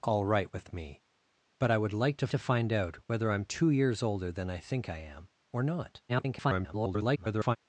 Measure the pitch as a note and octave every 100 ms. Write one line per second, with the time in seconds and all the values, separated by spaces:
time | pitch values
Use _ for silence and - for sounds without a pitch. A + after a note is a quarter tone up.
0 | - G#2+ G2 G#2 F#2 F#2 - F2+ D2+ C#2+
1 | _ _ _ _ _ _ B2 A2 G#2+ G#2+
2 | C3 C#3+ C#3 C#3+ - A#2+ A2+ A2 F2 -
3 | - A#2 A2 G2+ G2+ - E3 C#3 C3+ A2
4 | A2+ G2+ F2+ F2 F#2 F2+ - C3 A2 D#2+
5 | D#2 D2 F2+ _ _ A#2+ C#3 E3+ - -
6 | - B2+ C3 - - F#2+ F#2+ G#2 A2 G2
7 | A2 D3 G#2+ G#2+ A2+ A#2